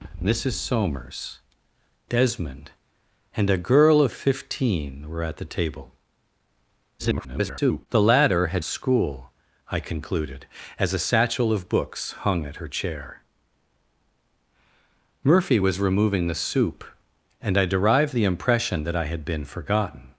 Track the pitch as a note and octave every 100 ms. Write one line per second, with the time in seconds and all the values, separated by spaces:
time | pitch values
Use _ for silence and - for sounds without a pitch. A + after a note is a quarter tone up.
0 | - - F2+ A2+ C3+ A#2 - A#2+ F#2+ C2+
1 | A#1+ - - - _ _ _ _ _ _
2 | _ A#2+ B2+ - D2+ C2+ C#2+ _ _ _
3 | _ _ _ - G2+ F#2+ F2 C3+ D#3 D3+
4 | C3 - - B2+ - - B2+ F2 C#2+ C#2
5 | D2 E2 E2 - - - E2 D2 C2+ _
6 | _ _ _ _ _ _ _ _ _ _
7 | A2 C#2+ B1+ C2+ F#2+ - C#3 D2+ - A2
8 | G#2 C3 C#3+ F2 F2 F2+ - - - B2+
9 | E2 C2+ C2+ _ _ _ - F2+ - D#2+
10 | - F2 D2+ C2+ - - - - F#2+ F2+
11 | - A2+ A#2 - A2+ G#2+ F2+ G2 D2+ -
12 | - - G#2 F2+ D2 D2 D#2+ - F2+ D2+
13 | D2 - _ _ _ _ _ _ _ _
14 | _ _ _ _ _ _ _ _ _ _
15 | _ _ C3 F3+ F3+ A#2 F#2+ F2+ G2 F#2+
16 | G#2+ F#2+ E2+ E2 - C#3 G2 - - _
17 | _ _ _ _ A2+ G2 F#2 F#2 G#2 C3
18 | D3+ B2+ G2+ F2 - A#2 - E2 D#2+ E2+
19 | D2+ E2 D2+ D#2+ D2 F2 E2 G#2+ F#2+ C2+
20 | -